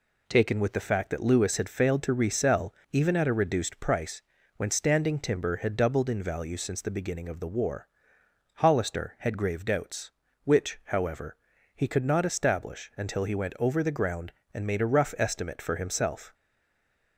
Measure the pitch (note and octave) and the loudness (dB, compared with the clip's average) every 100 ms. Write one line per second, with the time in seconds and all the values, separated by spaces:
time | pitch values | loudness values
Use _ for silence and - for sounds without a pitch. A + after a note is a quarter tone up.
0 | _ _ _ B2+ A2 G#2+ G2+ G2+ - G2 | _ _ _ 4 4 2 0 -2 0 -2
1 | - - A2+ B2+ G2 - G2 - C3 C#3 | 0 -2 4 4 4 0 -4 0 2 2
2 | C#3 B2 A2 - C#3 A#2 F#2 _ _ C#3 | 0 0 0 2 2 2 0 _ _ 0
3 | D#3 F3 D3 A2 F#2 F#2 E2 - - G2+ | 2 2 2 2 2 0 -2 -4 -2 -2
4 | D#2+ - _ _ _ _ G#2 - D3+ D3+ | -2 -12 _ _ _ _ -2 0 2 2
5 | D#3 D3+ - F#2 F2 F2 A2 G#2+ A#2+ C3+ | 2 -2 -2 -2 -2 -2 -2 2 2 2
6 | C3 A2 F2+ E2 E2 F2 - F2+ - G2 | 0 -2 -4 -6 -6 -6 -6 -6 -4 -4
7 | F2+ E2+ E2+ E2+ E2+ G#2+ F#2+ C#2 - _ | -4 -6 -8 -8 -6 -2 -2 -4 -14 _
8 | _ _ _ _ _ - D#3+ C#3+ G#2+ - | _ _ _ _ _ 2 4 4 0 -6
9 | D#2+ - A#2+ G2+ G2 E2+ G2+ G2 - - | -8 -6 -6 -2 -2 -2 -2 -2 -4 -12
10 | - _ _ _ - D3 - - - G2 | -14 _ _ _ 4 4 4 -14 -4 -2
11 | F2+ D#2 D2+ - _ _ _ - C3+ C3+ | -2 -4 -12 -14 _ _ _ -4 0 0
12 | B2+ D#3 F3 - C3+ F#2 - - - - | 2 0 0 0 0 0 -4 -14 -14 -8
13 | G2+ G2 G2 G2+ F#2 - B2 D#3 D#3+ C#3 | -4 -2 0 0 -2 0 0 2 -2 0
14 | F#2 E2+ E2+ _ _ - G#2 G#2 A2+ C#3+ | -2 -2 -8 _ _ -6 -2 0 4 4
15 | C3+ - A2+ - E2+ - - E2 F#2 - | 2 0 -2 0 -6 -6 -4 -2 -2 -2
16 | G2 - - _ _ _ _ _ _ _ | -2 -2 -16 _ _ _ _ _ _ _
17 | _ | _